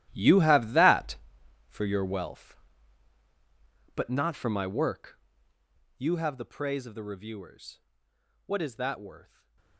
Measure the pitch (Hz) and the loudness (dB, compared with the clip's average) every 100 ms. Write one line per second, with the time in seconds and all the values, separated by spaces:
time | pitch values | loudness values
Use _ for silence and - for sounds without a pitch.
0 | - - 107 190 160 143 113 139 180 98 | -14 2 6 6 8 4 4 4 6 4
1 | - - - - - _ _ - 104 101 | -2 -16 -18 -20 -20 _ _ -6 -2 0
2 | 95 92 80 - - - - _ _ _ | -2 -4 -6 -10 -20 -20 -20 _ _ _
3 | _ _ _ _ _ _ _ _ _ - | _ _ _ _ _ _ _ _ _ -8
4 | - 131 165 151 117 104 95 104 151 - | -4 -2 -4 -4 -4 -2 -4 -2 -4 -4
5 | - - _ _ _ _ _ _ _ _ | -16 -20 _ _ _ _ _ _ _ _
6 | 139 170 160 131 - - 143 139 120 107 | -4 -2 -4 -6 -12 -6 -4 -4 -6 -10
7 | 104 95 110 107 85 76 - - _ _ | -10 -10 -10 -12 -14 -18 -20 -20 _ _
8 | _ _ _ _ - 196 151 110 127 131 | _ _ _ _ -8 -4 -4 -4 -6 -6
9 | 101 78 - _ _ _ _ | -12 -18 -20 _ _ _ _